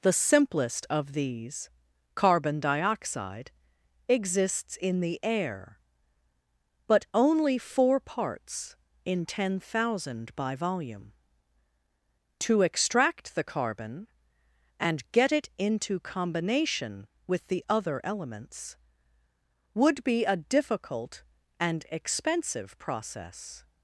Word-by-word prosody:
The 190 - +5
simplest 175 - +4
of 150 -2 -2
these, 130 -3 -5 0.5
carbon 165 -6 +4
dioxide, 140 - -2 0.6
exists 195 -6 +1
in 185 0 -1
the 170 -1 -2
air 125 - -3 1.1
but 215 -2 +5
only 280 +4 +5
four 260 +2 +3
parts - - -6 0.3
in 180 -2 -1
ten 190 +2 -2
thousand 175 - -3
by 135 -1 -4
volume. 130 - -6 1.3
To 220 -4 +4
extract 255 - +3
the 160 -3 -2
carbon 115 - -6 0.7
and 160 -6 -1
get 255 +4 +6
it 300 -1 +1
into 200 -2 -1
combination 175 - -2 0.2
with 180 -1 -1
the 185 -1 -3
other 185 -11 0
elements 155 - -8 1.0
would 280 +3 +4
be 235 -3 +1
a 195 - +3
difficult 175 - -2 0.4
and 165 -2 -1
expensive 315 - -2
process. - - -9
180 Hz, 100 wpm, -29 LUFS, 140-225 Hz, 1.3 s, get